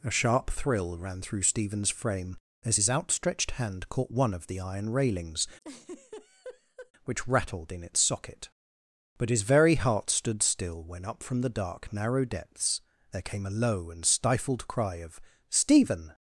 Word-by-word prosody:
A 120 - -5
sharp 120 +5 +2
thrill 95 - -2
ran 95 +1 -9
through 100 0 -6
Stephen's 105 -1 +2
frame 90 -5 -5 0.3
as 115 -3 +5
his 105 +2 +6
outstretched 175 +5 0
hand 100 -7 -7
caught 130 -3 -4
one 125 -4 +2
of 85 -2 -10
the 95 +1 -8
iron 100 +4 -6
railings, 90 -12 -1 1.6
which - - -5
rattled 100 -10 -1
in 90 -2 -11
its 85 - -1
socket; - - +1 0.7
but 120 -1 -3
his 120 -3 +4
very 150 +10 +7
heart 125 -8 +1
stood 110 -3 +1
still 90 -7 +1
when 90 +3 -13
up 115 - -9
from 125 -2 -3
the 130 - -1
dark, 100 -7 -7
narrow 115 +6 -1
depths 120 -4 -2 0.3
there - - -7
came 100 -1 -7
a 100 +2 -6
low 110 -8 -1
and 85 0 -13
stifled 125 +5 +3
cry 100 -8 -3
of 85 -1 -15 0.3
'Stephen! 225 - +5
105 Hz, 160 wpm, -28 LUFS, 90-125 Hz, 1.6 s, very